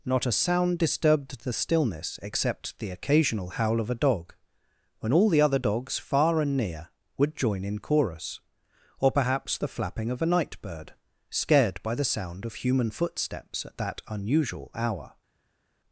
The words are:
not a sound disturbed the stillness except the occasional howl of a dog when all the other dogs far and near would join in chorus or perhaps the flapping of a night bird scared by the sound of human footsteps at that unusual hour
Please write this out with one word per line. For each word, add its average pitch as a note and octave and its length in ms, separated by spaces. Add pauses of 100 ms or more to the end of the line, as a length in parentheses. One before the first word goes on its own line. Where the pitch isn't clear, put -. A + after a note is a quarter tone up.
not B2+ 220
a B2+ 60
sound F3+ 480
disturbed D3+ 640
the B2+ 100
stillness A#2+ 680
except - 560
the G#2 100
occasional G#2+ 600
howl A2+ 280
of A2 120
a B2 40
dog A#2 380 (680)
when A2+ 140
all G3+ 160
the D#3 120
other C#3 180
dogs A#2+ 400
far D#3+ 420
and C#3+ 160
near E2+ 320 (300)
would D3+ 180
join G2 300
in G#2 140
chorus A#2 600 (580)
or C3+ 140
perhaps C3 460
the - 100
flapping A2 420
of B2+ 120
a D#3+ 40
night E3+ 360
bird E2 320 (340)
scared B2 540
by A2+ 120
the C3 120
sound F#2 400
of A2+ 80
human B2+ 360
footsteps - 760
at - 100
that G2+ 320
unusual G#2 680
hour G#2 420 (760)